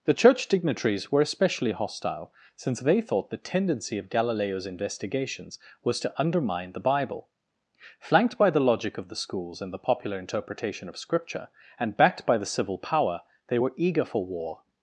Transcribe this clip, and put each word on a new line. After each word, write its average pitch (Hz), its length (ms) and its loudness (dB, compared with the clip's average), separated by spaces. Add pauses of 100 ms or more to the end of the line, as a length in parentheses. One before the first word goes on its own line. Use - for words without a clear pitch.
The 151 100 4
church - 320 6
dignitaries 135 640 0
were 143 100 4
especially 143 520 0
hostile, 82 580 -6 (240)
since 131 240 -4
they 170 220 2
thought 110 280 -2
the - 80 -6
tendency 160 640 -2
of 95 100 -10
Galileo's 104 560 0
investigations 101 920 -6 (240)
was 120 160 0
to - 180 -4
undermine 117 540 0
the 98 80 -10
Bible. 127 500 -2 (720)
Flanked 214 380 4
by 202 120 8
the 147 140 4
logic 110 340 2
of 90 120 -10
the 110 60 -12
schools 87 460 -6
and 95 100 -6
the 95 140 -10
popular 107 320 0
interpretation 101 720 -6
of 85 80 -14
Scripture, - 520 -6 (300)
and 110 180 -4
backed - 280 6
by 123 120 4
the 101 80 -2
civil 95 340 -4
power, 120 420 0 (260)
they 120 120 0
were 127 200 2
eager 160 280 0
for 95 200 -4
war. 82 380 -8 (200)